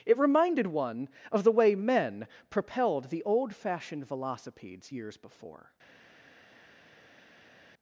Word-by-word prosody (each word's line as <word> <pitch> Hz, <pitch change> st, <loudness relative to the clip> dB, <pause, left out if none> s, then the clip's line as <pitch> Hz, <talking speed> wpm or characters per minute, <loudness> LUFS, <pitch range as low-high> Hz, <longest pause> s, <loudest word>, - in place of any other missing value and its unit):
It 230 Hz, -, +5 dB
reminded 290 Hz, -, +4 dB
one 135 Hz, -5 st, -5 dB, 0.2 s
of 215 Hz, -2 st, +1 dB
the 230 Hz, -, +7 dB
way 220 Hz, -3 st, +5 dB
men 195 Hz, -, -1 dB, 0.2 s
propelled 210 Hz, -, -1 dB
the 165 Hz, +5 st, -7 dB
old 220 Hz, +3 st, 0 dB
fashioned 170 Hz, -8 st, -7 dB
velocipedes 125 Hz, -6 st, -10 dB
years 110 Hz, -6 st, -11 dB
before. -, -, -22 dB
185 Hz, 105 wpm, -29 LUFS, -, 0.2 s, the